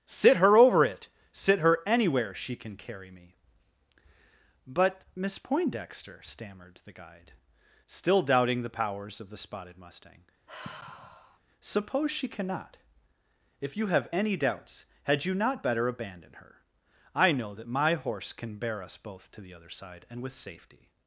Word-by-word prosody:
Sit 270 Hz, -, +6 dB
her 200 Hz, +3 st, +7 dB
over 245 Hz, +3 st, +9 dB
it! -, -, -5 dB, 0.2 s
Sit 195 Hz, 0 st, +2 dB
her 165 Hz, +1 st, +5 dB
anywhere 165 Hz, -, +2 dB
she 125 Hz, +5 st, -7 dB
can 110 Hz, -4 st, -13 dB
carry 95 Hz, -2 st, -14 dB
me." 90 Hz, -1 st, -24 dB, 1.3 s
"But, 190 Hz, +8 st, 0 dB
Miss 195 Hz, +1 st, -4 dB
Poindexter," 285 Hz, 0 st, -5 dB
stammered 95 Hz, -5 st, -15 dB
the -, -, -19 dB
guide, -, -, -21 dB, 0.5 s
still 190 Hz, +2 st, +2 dB
doubting 125 Hz, -3 st, +3 dB
the 120 Hz, -, -7 dB
powers 105 Hz, -2 st, -6 dB
of 105 Hz, -3 st, -14 dB
the 105 Hz, -, -14 dB
spotted 90 Hz, -4 st, -12 dB
mustang, 85 Hz, -1 st, -20 dB, 1.4 s
"suppose 270 Hz, +9 st, -2 dB
she 300 Hz, -4 st, -3 dB
cannot? 190 Hz, -5 st, -8 dB, 0.8 s
If 140 Hz, +4 st, -8 dB
you 220 Hz, 0 st, -2 dB
have 180 Hz, -, +1 dB
any 200 Hz, +3 st, 0 dB
doubts, 125 Hz, -, -4 dB, 0.2 s
had 145 Hz, +2 st, +1 dB
you 190 Hz, -, -1 dB
not 230 Hz, +7 st, -1 dB
better 120 Hz, 0 st, 0 dB
abandon 100 Hz, -9 st, -9 dB
her? -, -, -23 dB, 0.5 s
I 185 Hz, -2 st, +5 dB
know 115 Hz, -7 st, -4 dB
that 110 Hz, +3 st, -15 dB
my 145 Hz, +7 st, +2 dB
horse 165 Hz, -, -6 dB
can 110 Hz, -3 st, -11 dB
bear 110 Hz, -3 st, -5 dB
us 90 Hz, -, -11 dB
both 95 Hz, -4 st, -16 dB
to -, -, -16 dB
the 90 Hz, -2 st, -17 dB
other 85 Hz, 0 st, -21 dB
side, 90 Hz, -2 st, -13 dB
and 120 Hz, +1 st, -11 dB
with 130 Hz, 0 st, -9 dB
safety. 100 Hz, -9 st, -12 dB
125 Hz, 155 wpm, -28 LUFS, -, 1.4 s, over